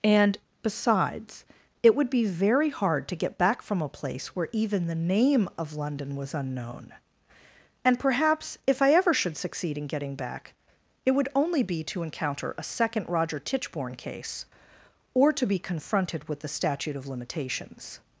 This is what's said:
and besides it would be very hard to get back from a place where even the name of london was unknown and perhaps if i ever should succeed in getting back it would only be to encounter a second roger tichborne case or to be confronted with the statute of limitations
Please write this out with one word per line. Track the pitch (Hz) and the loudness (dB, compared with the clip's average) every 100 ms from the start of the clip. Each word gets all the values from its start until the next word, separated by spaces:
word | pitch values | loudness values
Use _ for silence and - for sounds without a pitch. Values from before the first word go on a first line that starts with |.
and | 214 208 208 196 _ _ | 6 6 6 2 _ _
besides | 220 - 247 202 143 - - - _ - _ _ | -6 -2 2 2 2 -2 -12 -20 _ -20 _ _
it | 226 | 6
would | 220 254 | 6 2
be | 254 | 2
very | 220 170 196 254 311 | 0 2 2 4 2
hard | 262 190 147 135 | 0 0 0 -2
to | |
get | 165 - - | -4 -4 2
back | 180 254 | 2 2
from | - 190 | -2 -2
a | 151 | -2
place | - 135 135 - | -6 -8 -6 -8
where | 180 160 | -4 -2
even | 220 214 196 165 | -2 0 0 0
the | |
name | 165 165 196 262 277 196 - | -2 2 4 4 4 0 -4
of | 151 | -6
london | 151 147 143 139 | -4 -4 -4 -6
was | 139 135 | -6 -4
unknown | 151 131 127 117 120 107 - _ _ _ - - - _ _ | -4 -4 -4 -6 -10 -14 -20 _ _ _ -20 -20 -20 _ _
and | 254 247 | 0 2
perhaps | 269 247 311 311 - - - | 0 2 2 0 -4 -4 0
if | 262 | 4
i | 277 | 6
ever | 320 370 | 6 6
should | 302 180 151 | 2 -2 -4
succeed | 170 - 170 147 | -8 -4 -4 -4
in | 147 | -4
getting | 147 143 | -4 -4
back | 135 123 131 - _ _ _ _ _ | -4 -6 -8 -14 _ _ _ _ _
it | - | 2
would | 262 277 | 2 2
only | 277 320 339 | 0 2 0
be | 196 165 | 0 -2
to | 156 180 | -4 -6
encounter | 160 - 156 143 139 - | -6 -2 -4 -2 -6 -6
a | |
second | 156 - 226 220 - | -10 -2 0 0 -2
roger | 170 165 147 | 0 0 -2
tichborne | - 262 - 165 127 | -4 -4 -4 -6 -6
case | 127 - 101 - - - - - - - _ _ | -6 -10 -10 -10 -12 -16 -20 -20 -20 -20 _ _
or | 254 285 | 4 4
to | 294 214 | 4 0
be | 190 | 0
confronted | - 165 - 202 180 160 - | -2 -6 0 0 0 -4 -6
with | 147 | -6
the | 147 | -6
statute | - 170 139 156 | -2 -2 -2 -4
of | 139 135 | -6 -6
limitations | 127 120 165 127 - - - - - _ _ | -8 -6 -6 -4 -6 -8 -16 -16 -18 _ _